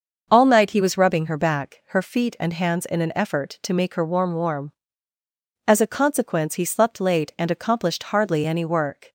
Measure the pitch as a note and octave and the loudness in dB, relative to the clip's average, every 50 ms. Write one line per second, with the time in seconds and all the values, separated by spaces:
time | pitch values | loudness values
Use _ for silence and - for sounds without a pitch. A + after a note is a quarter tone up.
0 | _ _ _ _ _ _ G#3+ A#3 C4 C4+ B3 A3 G#3 G3 - G#3 F#3+ F#3 - F#3+ | _ _ _ _ _ _ 4 6 6 6 6 4 4 4 2 0 0 0 2 2
1 | F#3 F#3 F3+ D#3+ D#3+ D#3 D#3+ D3 E3 D#3+ D3+ C#3+ C3+ _ - _ _ _ - F#3+ | 2 2 2 0 -2 -2 -2 -2 0 0 0 -2 -6 _ -16 _ _ _ -4 -4
2 | F3+ - - B3 A#3+ A#3 - _ E3 E3+ E3+ E3 F#3 F3 E3+ F3 - - - E3+ | -4 -2 -2 -2 -2 -2 -4 _ -6 -4 -2 -2 -2 -2 -2 -2 -4 -4 -4 -2
3 | E3 D#3+ - - G#3 - - D3 C#3 - - _ - - F3+ F3 F3+ F3+ - F#3 | -2 -2 -2 -4 -4 -2 -2 -4 -4 -6 -12 _ -6 -4 -2 -2 -2 -2 -2 -4
4 | E3 D#3+ F3 F3+ F#3 F3+ E3+ E3 E3+ E3+ D3+ C#3+ C#3 D3 _ _ _ _ _ _ | -4 -2 0 -2 -2 -2 -2 -2 -2 -2 -2 -4 -6 -10 _ _ _ _ _ _
5 | _ _ _ _ _ _ _ _ _ _ _ _ _ - G#3+ G3+ A3 - - - | _ _ _ _ _ _ _ _ _ _ _ _ _ 2 4 4 4 -2 0 0
6 | C#4 D4 C#4+ - A#3 - - E3 D#3 D#3 - - F3 - - - A3 A#3 _ - | 0 0 2 0 -4 -2 -2 -2 -2 -2 -4 -4 -6 -4 2 2 2 0 _ -2
7 | F#3+ F#3 F3+ D#3+ D3+ - _ - E3+ E3 F3 _ - - A#3 A3+ - E3+ - - | -2 0 0 0 -2 -4 _ -6 -4 -4 -4 _ -2 -2 -2 0 0 -4 -4 -4
8 | - - - G#3 G#3+ F#3 E3 D3+ D3+ D#3 D#3+ E3+ E3 D#3 E3+ E3 D3+ C#3+ C#3 _ | -8 -2 0 0 0 2 0 0 0 0 -2 -2 -2 0 0 0 -2 -2 -6 _
9 | - - | -20 -20